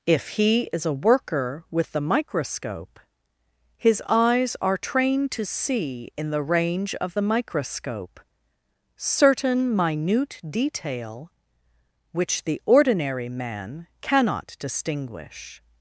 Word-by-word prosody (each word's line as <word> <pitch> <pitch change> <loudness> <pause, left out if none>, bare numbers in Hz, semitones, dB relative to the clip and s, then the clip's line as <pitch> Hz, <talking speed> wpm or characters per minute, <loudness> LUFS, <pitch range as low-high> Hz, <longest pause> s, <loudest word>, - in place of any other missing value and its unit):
If 165 -3 +2
he 220 +3 +2
is 170 -1 -3
a 160 - +1
worker 150 - +1
with 165 0 -1
the 150 - -2
microscope, 280 - -3 0.8
his 225 -3 +3
eyes 240 +2 +3
are 190 0 +1
trained 265 +5 0
to 220 -3 -3
see 150 - -3
in 155 0 -4
the 150 -1 -1
range 170 +5 0
of 180 0 -5
the 205 - -1
microscope 225 +4 -3 0.8
certain 255 -4 +3
minute 180 - 0
detail 145 - -5 0.8
which 175 +1 -1
the 155 -2 -2
ordinary 150 - +4
man 125 - -8
cannot 270 -5 +1
distinguish. 140 -3 -7
175 Hz, 110 wpm, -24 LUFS, 150-240 Hz, 0.8 s, ordinary